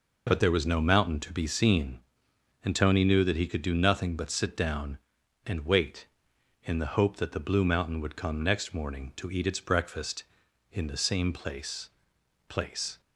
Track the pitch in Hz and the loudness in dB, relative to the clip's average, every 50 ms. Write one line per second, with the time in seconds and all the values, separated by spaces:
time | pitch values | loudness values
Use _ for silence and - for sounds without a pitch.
0 | _ _ _ _ _ - 92 - 104 90 85 85 73 82 85 80 80 85 95 104 | _ _ _ _ _ 2 2 4 4 4 4 2 2 2 2 2 4 6 6 6
1 | 98 82 80 73 - - - 90 82 76 - - 117 110 98 82 71 65 64 - | 4 2 -2 -4 -4 -6 -4 -4 -4 -4 0 2 4 4 4 4 2 -2 -8 -14
2 | _ _ _ _ _ _ _ _ _ _ _ _ - 101 90 - 98 95 95 98 | _ _ _ _ _ _ _ _ _ _ _ _ -4 -4 2 4 4 6 6 6
3 | 92 95 98 95 92 92 80 80 90 87 - 87 - 92 85 85 90 98 98 - | 6 6 6 4 4 2 2 0 -2 -2 -2 -4 -2 0 0 4 4 4 4 2
4 | 98 90 82 80 82 - - - 110 92 - - 87 80 76 73 73 71 67 - | -2 -4 -4 -4 -6 -6 -4 -4 -4 -4 -2 -4 -2 -2 -2 -4 -6 -8 -10 -12
5 | _ _ _ _ _ _ _ _ _ - 95 78 71 78 98 95 78 - - - | _ _ _ _ _ _ _ _ _ -6 -4 -4 0 2 2 2 2 0 -8 -20
6 | - _ _ _ _ _ _ _ _ _ _ _ _ - 85 80 78 76 - - | -20 _ _ _ _ _ _ _ _ _ _ _ _ -4 -2 -2 -2 -2 2 2
7 | 104 101 - - - 82 - - 76 85 95 101 95 87 85 87 87 80 80 80 | 2 2 0 -4 -6 -6 -4 -8 -4 -2 0 0 2 2 2 0 0 -2 -6 -6
8 | 76 76 - - - 82 78 76 78 90 104 101 - - - 82 76 71 67 69 | -6 -8 -8 -6 -6 -6 -4 -2 -2 -2 -2 -2 -4 -8 -8 -6 -6 -6 -8 -10
9 | 67 65 - - - 90 92 90 87 95 92 - _ - 92 87 82 - - 80 | -12 -14 -14 -12 -12 -6 -4 -2 -2 -2 -4 -4 _ 0 0 0 0 -2 -10 -10
10 | 76 - - - - _ _ _ _ _ _ _ _ _ _ - 80 73 71 69 | -8 -8 -10 -12 -14 _ _ _ _ _ _ _ _ _ _ -6 -6 -6 -4 -4
11 | - - 101 92 90 90 82 - - 80 71 69 76 - - - - - _ _ | -2 -2 0 0 0 -2 -2 -4 -8 -8 -8 -8 -10 -12 -12 -12 -14 -16 _ _
12 | _ _ _ _ _ _ _ _ _ _ - 95 80 - - - - - - _ | _ _ _ _ _ _ _ _ _ _ -6 -6 -6 -4 -8 -8 -8 -8 -10 _
13 | _ _ _ | _ _ _